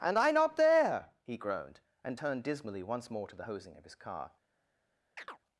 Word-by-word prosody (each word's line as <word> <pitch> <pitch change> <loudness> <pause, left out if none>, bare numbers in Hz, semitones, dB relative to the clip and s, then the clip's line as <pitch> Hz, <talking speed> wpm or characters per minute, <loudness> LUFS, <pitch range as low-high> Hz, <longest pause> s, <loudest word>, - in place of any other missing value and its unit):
"And 180 +5 +1
I 265 +7 +6
not 310 0 +4
there!" 320 +2 +5
he 120 -1 -9
groaned, 100 -2 -6 0.2
and 130 -1 -7
turned 135 -3 -4
dismally 125 -10 -6
once 120 +3 -6
more 105 -3 -7
to - - -19
the - - -12
hosing 95 -7 -11
of 75 - -24
his - - -19
car. - - -11
130 Hz, 180 wpm, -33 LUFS, -, 0.2 s, I